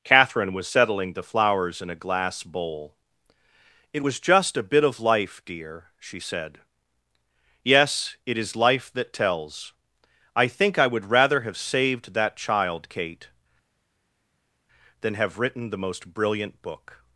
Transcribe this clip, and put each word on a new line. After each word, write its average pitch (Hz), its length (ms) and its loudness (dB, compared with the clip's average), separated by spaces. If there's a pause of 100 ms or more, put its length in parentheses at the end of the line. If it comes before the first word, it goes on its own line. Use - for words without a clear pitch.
Catherine 123 500 4
was 92 140 -6
settling 101 480 2
the 95 100 -8
flowers 101 580 0
in 90 80 -10
a 87 60 -8
glass 92 480 -4
bowl. 80 520 -8 (960)
"It 147 120 -4
was 139 160 -2
just 185 380 2
a 120 60 -2
bit 143 220 2
of 123 160 0
life, 113 440 2
dear," 82 420 -14 (120)
she - 200 -14
said. 80 420 -10 (1000)
"Yes, 139 540 2 (100)
it 120 100 -4
is 107 180 -6
life 123 380 2
that 123 200 -6
tells. 85 600 -4 (600)
I 120 140 2
think 196 280 -2
I 143 100 4
would 107 240 -4
rather 135 300 4
have 110 160 -10
saved 131 560 -4
that 107 240 -2
child, 90 520 -2
Kate, 85 400 -10 (1700)
than 104 140 -4
have 101 240 -2
written 120 320 -6
the 98 80 -6
most 92 340 -8
brilliant 104 480 -4
book." - 440 -16 (100)